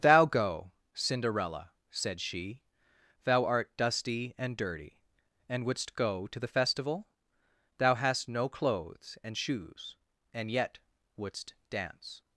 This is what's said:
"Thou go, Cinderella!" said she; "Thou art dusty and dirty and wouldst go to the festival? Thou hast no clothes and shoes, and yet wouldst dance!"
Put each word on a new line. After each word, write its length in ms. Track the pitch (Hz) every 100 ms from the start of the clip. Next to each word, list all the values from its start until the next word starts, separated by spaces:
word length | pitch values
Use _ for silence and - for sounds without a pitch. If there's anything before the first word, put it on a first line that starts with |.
"Thou 240 | 151 160
go, 460 | 160 123 101 82 92 _ _
Cinderella!" 760 | - - 127 117 104 87 78 80 _ _
said 280 | - 107 87
she; 440 | - 92 92 127 _ _ _ _ _ _
"Thou 220 | - 127
art 300 | 110 120 110 -
dusty 560 | 120 117 - 117 123 -
and 200 | 127 117
dirty 440 | 98 80 76 _ _ _ _ _ -
and 160 | 127
wouldst 300 | 120 131 -
go 300 | - 113 95 101
to 120 | 120
the 80 | 120
festival? 600 | - - - 139 170 - _ _ _ _ _ _ -
Thou 180 | 127
hast 340 | 120 131 127 -
no 200 | 120 127
clothes 680 | - 143 101 82 - - -
and 140 | 113 113
shoes, 600 | - 123 80 - - - _ _ _
and 180 | 117 110
yet 280 | 123 120 - _ _ _ -
wouldst 360 | 98 - - _ _
dance!" 520 | 104 87 - - - _